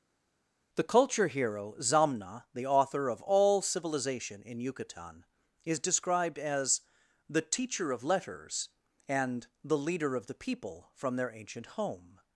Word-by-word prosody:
The - - +2
culture 245 -4 +5
hero 105 -7 -3
Zamna, 125 -7 +3
the 125 +1 -6
author 135 0 +3
of 110 - -5
all 200 0 +6
civilization 140 - -2
in 120 +2 -12
Yucatan, 85 -9 -9 0.4
is 160 -1 0
described 180 -2 +2
as 140 -3 +2 0.5
the 160 +2 +1
teacher 235 - -1
of 125 - -4
letters, 190 -1 -2 0.4
and 130 -3 -2
the 155 +1 +1
leader 150 -2 -1
of 125 - -6
the - - -8
people 250 -2 -8
from 130 -2 -3
their 125 -1 -2
ancient 110 +1 -13
home... 95 - -6
140 Hz, 135 wpm, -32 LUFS, 120-170 Hz, 0.5 s, all